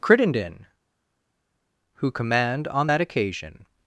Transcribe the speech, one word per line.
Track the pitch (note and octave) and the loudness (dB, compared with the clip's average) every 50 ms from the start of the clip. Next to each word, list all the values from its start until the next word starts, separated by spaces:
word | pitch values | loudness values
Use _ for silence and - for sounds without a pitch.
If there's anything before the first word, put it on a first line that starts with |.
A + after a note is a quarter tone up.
Crittenden, | - - G#3+ A#3+ B3+ F#3 B2+ A2+ F#2+ E2+ D#2+ - - _ _ _ _ _ _ _ _ _ _ _ _ _ _ _ _ _ _ _ _ _ _ _ _ _ _ | 6 6 4 6 6 0 0 -2 -4 -6 -12 -16 -20 _ _ _ _ _ _ _ _ _ _ _ _ _ _ _ _ _ _ _ _ _ _ _ _ _ _
who | - - C3+ | -4 -4 -4
command | - - A#2+ A2+ A#2 A#2+ A#2+ A#2+ B2+ C#3+ D3+ | -4 -4 -2 0 0 0 0 0 -2 -4 -6
on | - - C#3 D3 | -4 -2 -2 0
that | D3+ D3 D#3 | 0 0 0
occasion. | F3 - - C3+ G#2 G2 F2+ - - F#2 E2+ - - _ _ _ _ | 0 -2 -2 -2 -2 -2 -4 -8 -14 -16 -18 -20 -20 _ _ _ _